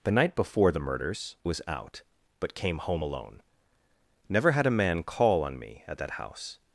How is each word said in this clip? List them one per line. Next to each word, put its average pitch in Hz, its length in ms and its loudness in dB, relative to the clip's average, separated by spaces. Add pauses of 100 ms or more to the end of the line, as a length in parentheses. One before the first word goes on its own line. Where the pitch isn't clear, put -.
The - 80 0
night 139 240 4
before 101 360 4
the 80 80 -4
murders 67 640 -6
was 87 220 -2
out, - 380 -10 (380)
but - 120 -4
came 85 260 -2
home 82 240 -2
alone. 64 420 -8 (840)
Never 131 260 4
had 143 140 2
a 120 120 4
man 87 260 2
call 98 400 4
on 67 140 -6
me 53 280 -16
at - 120 -10
that 69 140 -8
house. - 460 -12 (160)